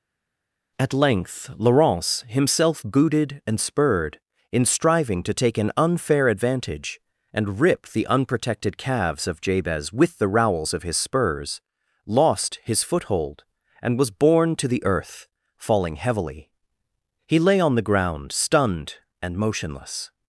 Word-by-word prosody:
At 135 +1 -1
length 135 -10 0
Laurence, 120 - +3
himself 140 +6 +2
booted 145 +4 +1
and 110 0 -2
spurred, 90 - 0 0.3
in 125 +2 +2
striving 155 - +2
to 105 - -4
take 120 -3 0
an 105 -1 0
unfair 155 -3 +2
advantage 120 - -3 0.3
and 105 -2 -3
rip - - +3
the - - -3
unprotected 120 -1 -1
calves 105 - -2
of - - -5
Jabez 85 -5 -2
with 170 +7 +2
the 105 - +1
rowels 105 -7 +1
of - - -5
his - - -3
spurs, 70 0 -1 0.5
lost - - +2
his - - +1
foothold, 70 - -4 0.4
and 120 +1 -1
was 140 -5 +2
borne 160 - +4
to 140 - -2
the 125 - -2
earth, 95 -2 -3 0.3
falling 90 -8 -1
heavily. 105 -5 -5 0.8
He 160 - +3
lay 195 +3 +4
on 155 -8 +3
the 115 - +1
ground 90 -8 -1
stunned 80 -5 +1 0.3
and 90 0 -6
motionless. 100 -10 -5
115 Hz, 135 wpm, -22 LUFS, 95-140 Hz, 0.8 s, borne